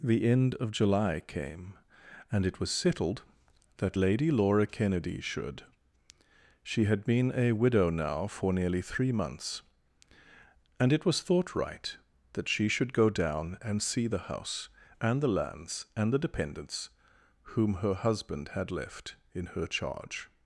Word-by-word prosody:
The 115 -2 +4
end 130 +2 +5
of 120 -4 -3
July 100 -5 +2
came, 90 +3 -9 0.5
and 100 -2 +2
it 95 - -2
was - - -1
settled - - +1 0.6
that 95 0 -1
Lady 105 +12 +3
Laura 105 -4 +5
Kennedy 100 -5 -1
should. - - -6 1.0
She 110 - +1
had 105 -1 +1
been 125 +2 +3
a 120 -2 +4
widow 110 -6 +5
now 80 +4 -2
for 95 -2 -1
nearly 90 -1 +1
three 130 +7 -1
months, 110 -6 -3 1.2
and 125 +3 +5
it 155 0 +3
was 170 -6 +4
thought 180 -1 +2
right - - -4 0.4
that - - -5
she 105 -1 +3
should 125 +4 +1
go 110 -2 +6
down 85 -1 -2
and 105 -2 -2
see 120 -2 +1
the 100 -5 -4
house, - - -5 0.3
and 120 +5 +2
the 145 - +3
lands, - - -4
and 110 +4 +2
the 140 - +4
dependents 75 - -5 0.6
whom 110 -3 +2
her 95 0 0
husband 100 -8 -2
had - - -5
left - - -8 0.2
in 90 0 -6
her - - -5
charge. - - -5
105 Hz, 155 wpm, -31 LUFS, 95-120 Hz, 1.2 s, go